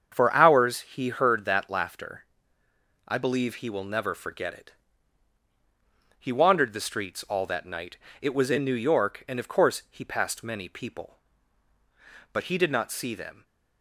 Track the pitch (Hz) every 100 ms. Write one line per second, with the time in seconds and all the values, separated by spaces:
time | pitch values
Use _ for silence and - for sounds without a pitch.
0 | _ - 120 139 160 139 120 120 - -
1 | 127 113 127 113 101 98 - 95 87 -
2 | - - _ _ _ _ _ _ _ _
3 | - 123 131 127 123 - 117 101 98 107
4 | 101 85 87 - 87 - - _ _ _
5 | _ _ _ _ _ _ _ _ _ _
6 | _ _ 135 123 175 185 127 104 - 110
7 | 98 - - 101 92 87 90 87 87 -
8 | - - 139 131 127 127 135 123 123 151
9 | 101 - - 123 - - 156 - _ -
10 | - 117 92 - 113 107 90 - 120 -
11 | - _ _ _ _ _ _ _ _ _
12 | - - _ - - 180 175 127 - -
13 | 123 101 80 101 _ _ _ _